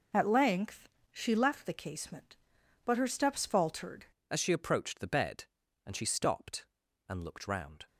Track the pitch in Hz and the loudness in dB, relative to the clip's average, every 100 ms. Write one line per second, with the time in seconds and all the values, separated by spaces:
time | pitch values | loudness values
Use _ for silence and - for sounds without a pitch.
0 | _ 208 202 240 277 180 214 - - _ | _ 2 4 4 4 2 -2 -8 -20 _
1 | _ - - 220 262 302 - - 156 151 | _ -6 0 4 2 0 -8 -8 -8 -10
2 | - 170 _ - _ _ _ _ - 240 | -10 -14 _ -20 _ _ _ _ 0 2
3 | 254 - 277 269 - 202 160 - 180 - | 0 2 2 2 2 2 2 -2 -10 -12
4 | - _ _ 151 - 165 - 135 - - | -18 _ _ -2 2 0 2 0 0 -8
5 | 98 143 82 52 - _ _ _ - 101 | -2 0 0 -6 -16 _ _ _ -12 -6
6 | 113 - 156 90 - - - _ _ _ | -4 0 0 0 -6 -14 -14 _ _ _
7 | - 92 82 - - 98 73 76 - | -8 -6 -6 -8 -4 -4 -4 -16 -20